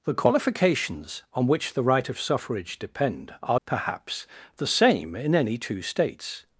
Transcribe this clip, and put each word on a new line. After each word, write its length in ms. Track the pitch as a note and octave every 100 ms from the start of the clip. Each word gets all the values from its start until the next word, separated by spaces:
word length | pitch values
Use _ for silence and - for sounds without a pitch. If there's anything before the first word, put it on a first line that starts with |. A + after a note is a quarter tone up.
The 120 | -
qualifications 1040 | - B2 C4 - - F#3 D3 - D#2 - - _
on 120 | -
which 280 | B2+ D#3 -
the 100 | -
right 260 | B2 C3 B2
of 100 | A2+
suffrage 600 | - C#3+ - A2 E2+ -
depend 560 | G2+ - C#3+ C2+ - -
are 160 | - B2 -
perhaps, 600 | B2 - - - - - - - -
the 100 | D3+
same 480 | - B3 B2+ D#2+
in 200 | F2+ D3
any 240 | E3 A2 A#2+
two 240 | - G2+
States. 640 | - - D#3 - - - _